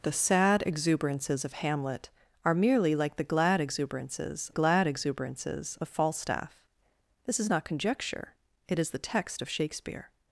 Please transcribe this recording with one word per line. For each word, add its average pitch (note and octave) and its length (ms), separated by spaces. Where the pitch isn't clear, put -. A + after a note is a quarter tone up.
The D3+ 80
sad G3 540
exuberances D3+ 800
of C#3 80
Hamlet C#3+ 560
are E3 120
merely G3 400
like D3 220
the D#3+ 60
glad E3 380
exuberances C#3 880
glad E3 380
exuberances C#3 920
of - 80
Falstaff. - 760
This A#3+ 140
is G#3+ 100
not D#3+ 160
conjecture; - 720
it E3 100
is D#3+ 120
the - 140
text - 360
of A#2+ 80
Shakespeare. - 600